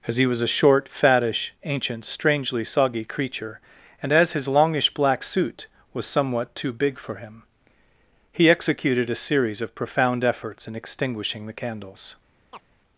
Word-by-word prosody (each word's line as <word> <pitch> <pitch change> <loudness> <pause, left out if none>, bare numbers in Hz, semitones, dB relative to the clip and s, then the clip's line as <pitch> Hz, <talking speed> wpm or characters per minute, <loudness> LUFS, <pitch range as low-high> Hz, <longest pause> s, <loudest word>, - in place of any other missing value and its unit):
As 115 +1 0
he 130 - +4
was 120 -2 -1
a 120 - 0
short, 135 +1 +5
fattish, 125 -5 +2
ancient, 125 -6 -4
strangely 135 -6 0
soggy 120 -3 0
creature 110 -5 -6 0.4
and 140 - -5
as 165 +2 +5
his 145 -4 -3
longish 145 +1 +3
black 135 -3 +1
suit - - -2 0.3
was - - -2
somewhat 125 -4 -1
too 140 - -1
big 140 +3 -3
for 110 - -10
him, 110 +2 -17 0.9
he 165 -2 +5
executed 145 -7 +2
a 120 - -2
series 120 -8 +1
of 115 - -7
profound 125 0 -1
efforts 110 -3 -3
in 110 - -11
extinguishing 110 -3 -4
the 110 - -12
candles. 105 -6 -9
125 Hz, 155 wpm, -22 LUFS, 115-140 Hz, 0.9 s, short